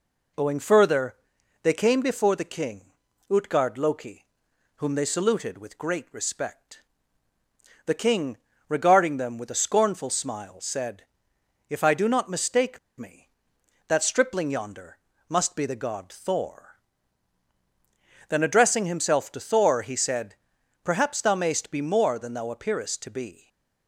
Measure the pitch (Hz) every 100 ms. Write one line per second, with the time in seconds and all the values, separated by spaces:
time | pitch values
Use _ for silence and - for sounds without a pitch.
0 | _ _ _ - 143 143 - 214 196 143
1 | 127 _ _ _ _ _ 160 156 220 262
2 | 262 - 202 190 - - 139 101 _ _
3 | _ _ _ 202 - 156 127 113 156 151
4 | 120 98 _ _ _ _ _ _ 147 143
5 | 143 180 208 214 120 95 104 - 151 175
6 | - 117 - - 135 - _ - _ _
7 | _ _ _ _ _ _ _ _ - 156
8 | 226 220 143 113 _ _ _ 151 170 190
9 | 175 139 123 117 120 123 - 202 214 185
10 | 131 - 139 107 98 92 - 139 120 101
11 | _ _ _ _ _ _ _ 147 156 156
12 | 214 247 - 180 - 247 254 - _ -
13 | - _ _ _ _ _ _ _ _ 156
14 | - - 254 185 151 135 104 95 87 -
15 | _ _ _ 165 165 - 139 123 123 104
16 | 92 - - 180 98 - - _ _ _
17 | _ _ _ _ _ _ _ _ _ _
18 | _ - - 151 156 208 220 226 180 175
19 | - 147 - 123 - 220 196 123 110 127
20 | - 123 107 _ _ _ _ _ - 170
21 | 285 - 220 190 175 151 - 147 147 208
22 | 190 120 120 120 117 117 - 160 107 -
23 | - 110 117 82 _ _ _ _